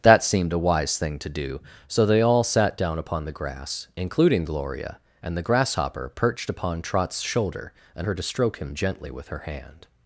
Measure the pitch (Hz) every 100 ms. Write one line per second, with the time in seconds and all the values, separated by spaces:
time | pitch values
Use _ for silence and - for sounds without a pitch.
0 | 117 110 - 101 87 85 87 80 73 -
1 | 80 73 78 76 69 67 - - - -
2 | 107 107 117 120 120 117 101 - 90 80
3 | - 82 76 71 71 67 67 - - -
4 | 92 - 170 110 78 76 69 67 - -
5 | _ _ - 85 85 123 131 - 67 -
6 | 67 - 117 123 - - 92 82 - 98
7 | 92 - - 123 98 - - _ - -
8 | 101 98 - - 120 - 71 76 95 -
9 | 71 67 - 69 - 71 62 78 - _